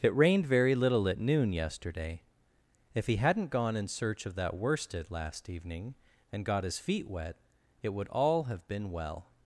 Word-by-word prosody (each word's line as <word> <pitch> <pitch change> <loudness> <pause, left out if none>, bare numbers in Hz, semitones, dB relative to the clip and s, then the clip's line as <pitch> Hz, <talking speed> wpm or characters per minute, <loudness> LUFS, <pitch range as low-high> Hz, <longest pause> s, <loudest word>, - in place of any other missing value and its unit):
It - - +4
rained 170 +5 +7
very 130 0 +6
little 125 -5 +4
at 95 +2 0
noon 125 -3 +3
yesterday. 80 0 -5 0.7
If 110 -2 -2
he 115 - +3
hadn't 170 - +3
gone 115 -3 +1
in 105 -2 -2
search 110 +2 -3
of 95 - -7
that 90 -3 -2
worsted 100 - -2
last 80 0 -7
evening, 90 +7 -9 0.4
and 100 0 -6
got 100 -1 +1
his 90 -2 -3
feet 190 - -2
wet, 85 -5 -8 0.4
it 110 - -2
would 100 0 -5
all 155 +6 +3
have 115 - -7
been 100 -2 -5
well." 85 +1 -8
105 Hz, 185 wpm, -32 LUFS, 85-130 Hz, 0.7 s, rained